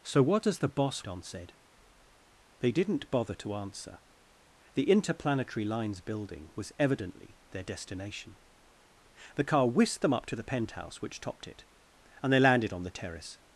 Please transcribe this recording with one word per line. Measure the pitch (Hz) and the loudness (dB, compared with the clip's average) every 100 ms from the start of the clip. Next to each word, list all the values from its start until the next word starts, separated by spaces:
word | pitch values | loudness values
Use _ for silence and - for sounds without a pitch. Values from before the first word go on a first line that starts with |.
"So | - 147 | 2 4
what | 135 214 | 6 4
does | 214 185 | 2 0
the | - | -2
boss?" | - 139 - | 0 0 -2
Don | - 90 | -8 -10
said. | - 90 87 - _ _ _ _ _ _ _ _ _ _ | -10 -12 -14 -20 _ _ _ _ _ _ _ _ _ _
They | 123 | 2
didn't | 135 196 156 - | 2 2 0 0
bother | 127 113 95 | -2 0 -6
to | 104 | -6
answer. | 101 98 - - - _ _ _ _ _ _ - | -6 -6 -12 -16 -18 _ _ _ _ _ _ -6
The | - 143 | -2 4
Interplanetary | 202 - 160 151 139 123 117 | 4 4 -2 0 0 -2 -4
Lines | 107 113 110 95 | -2 -2 -4 -6
building | - 107 101 78 78 | -6 -8 -8 -12 -12
was | - 101 - | -12 -12 0
evidently | 143 135 90 - - - _ | 0 0 -4 -12 -20 -20 _
their | 95 | -10
destination. | 92 92 - 92 101 - - 95 - _ - _ _ _ _ - - - | -8 -10 -8 -8 -8 -12 -16 -20 -20 _ -20 _ _ _ _ -20 -10 -4
The | |
car | 143 147 123 | 2 4 4
whisked | 139 233 - | 4 2 4
them | 165 | 2
up | 120 - | 2 -2
to | 113 | -8
the | |
penthouse | 110 131 110 - 82 - | -4 -4 -4 -6 -12 -10
which | - - | -10 -8
topped | - - - | -10 -10 -16
it, | - - _ _ _ - - | -18 -20 _ _ _ -20 -6
and | 135 | 4
they | 131 | 6
landed | 131 123 107 | 8 6 2
on | 90 | -4
the | 90 | -8
terrace. | - 92 82 - - _ | -8 -10 -10 -14 -18 _